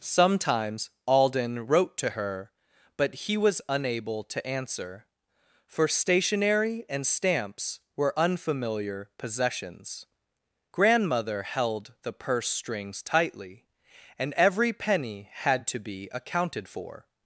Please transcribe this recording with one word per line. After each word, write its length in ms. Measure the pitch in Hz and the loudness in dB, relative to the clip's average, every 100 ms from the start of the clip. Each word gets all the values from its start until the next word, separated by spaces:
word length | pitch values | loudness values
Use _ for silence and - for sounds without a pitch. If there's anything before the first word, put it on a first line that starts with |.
Sometimes 840 | - - 180 196 - 117 107 110 - _ | 2 4 6 6 2 0 0 -6 -10 _
Alden 600 | - 135 135 127 120 120 113 | 4 6 6 2 -2 -4 2
wrote 280 | 160 185 - | 4 4 -2
to 120 | 127 | -4
her, 400 | 107 101 95 98 _ _ _ _ - | -2 -4 -4 -10 _ _ _ _ -2
but 160 | 143 | -2
he 240 | 135 - 214 | -2 -4 2
was 240 | 208 170 - | 2 2 -4
unable 540 | 139 135 117 110 107 | -2 0 -4 -4 -6
to 220 | 101 - | -4 -6
answer, 600 | 131 135 131 - 90 95 _ _ _ _ _ _ _ | -4 -6 -6 -8 -8 -10 _ _ _ _ _ _ _
for 200 | - 156 | 0 2
stationery 960 | - - 180 - 208 202 214 220 226 - | 2 2 2 2 2 2 2 0 -4 -6
and 160 | 139 | -6
stamps 760 | 135 - 190 151 104 - - - _ | -2 0 2 0 -2 -8 -8 -10 _
were 220 | - 143 156 | 0 0 2
unfamiliar 920 | 170 180 - 139 117 107 101 98 101 - | 2 2 -2 -2 -2 -2 -4 -6 -10 -10
possessions; 880 | 120 110 123 - 92 85 107 - - _ _ _ _ _ _ | -8 0 0 -2 -8 -12 -14 -14 -16 _ _ _ _ _ _
Grandmother 720 | - 208 233 190 123 110 104 | 2 4 4 4 0 0 -4
held 500 | 98 135 120 107 104 _ | -4 -2 0 -2 -8 _
the 100 | 120 | -10
purse 380 | - - 123 - | -8 -2 0 0
strings 540 | - - 107 101 - | -4 -4 -6 -6 -10
tightly, 640 | - 160 170 104 95 98 _ _ _ - - - | 0 2 2 -6 -14 -16 _ _ _ -20 -20 -6
and 160 | 135 | -4
every 400 | - 185 185 233 | 4 4 4 0
penny 560 | 220 - 185 123 101 101 | 0 0 0 0 -8 -14
had 360 | - 147 131 - | -2 2 2 0
to 100 | 120 | -6
be 320 | 104 95 95 | -6 -8 -8
accounted 560 | 127 - 175 175 - 95 | -10 -4 -2 -2 -4 -8
for. 400 | 101 87 80 _ _ | -10 -10 -12 _ _